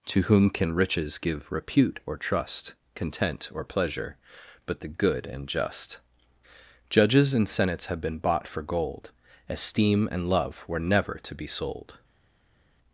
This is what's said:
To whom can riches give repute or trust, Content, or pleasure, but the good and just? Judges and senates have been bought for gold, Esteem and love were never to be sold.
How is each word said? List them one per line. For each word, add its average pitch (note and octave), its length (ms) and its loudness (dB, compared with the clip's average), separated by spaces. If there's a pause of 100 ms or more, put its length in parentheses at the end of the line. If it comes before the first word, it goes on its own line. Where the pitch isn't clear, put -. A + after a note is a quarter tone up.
To G2 160 2
whom G2+ 260 6
can E2 240 -2
riches E2 440 0
give D2+ 340 -4
repute E2 540 2
or D2+ 120 -6
trust, - 580 -4 (200)
Content, E2 580 -4
or - 100 -6
pleasure, - 540 -4 (480)
but - 160 -6
the F2 60 -8
good D#2 380 0
and C#2 220 -8
just? - 520 -4 (920)
Judges C3 440 6
and G#2+ 140 2
senates F#2 380 0
have E2+ 160 -6
been D#2+ 160 -4
bought E2 300 0
for - 140 -8
gold, D2+ 500 -4 (380)
Esteem G#2 600 2
and F2 200 -4
love - 360 0
were E2+ 140 -4
never F#2 440 2
to - 100 -10
be D2 120 -8
sold. - 520 -6 (960)